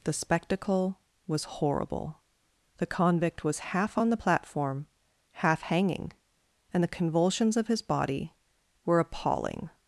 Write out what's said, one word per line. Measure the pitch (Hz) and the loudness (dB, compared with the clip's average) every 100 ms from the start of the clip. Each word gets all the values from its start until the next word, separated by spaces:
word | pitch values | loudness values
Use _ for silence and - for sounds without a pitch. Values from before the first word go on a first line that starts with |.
The | - | -4
spectacle | 151 - 170 - 190 - 190 185 190 _ _ - | -4 0 -2 0 -4 0 2 0 -4 _ _ -4
was | 151 | -4
horrible; | - - 147 143 - - 156 - _ _ _ _ _ - | -4 -2 0 0 -2 -6 -6 -12 _ _ _ _ _ -6
the | 180 | -4
convict | - 175 170 165 - | 2 2 4 0 -2
was | 156 151 | -4 -4
half | - 180 214 - | -4 -2 0 0
on | 226 | 0
the | |
platform, | 226 - 170 - 147 139 135 147 _ _ _ _ | 0 2 0 0 -4 -4 -4 -10 _ _ _ _
half | - 165 160 | -2 0 0
hanging, | - 160 196 - - - _ _ _ _ _ | 0 2 2 -2 -8 -12 _ _ _ _ _
and | 180 | 0
the | 170 | 0
convulsions | - 165 165 180 - 220 220 | 0 0 4 2 2 2 2
of | 220 | 0
his | 226 | -2
body | - 147 147 139 160 _ _ _ _ _ | 0 -2 0 -4 -8 _ _ _ _ _
were | - 170 | 2 2
appalling. | 160 - 147 69 50 50 - _ | 2 -2 -2 0 -2 -6 -12 _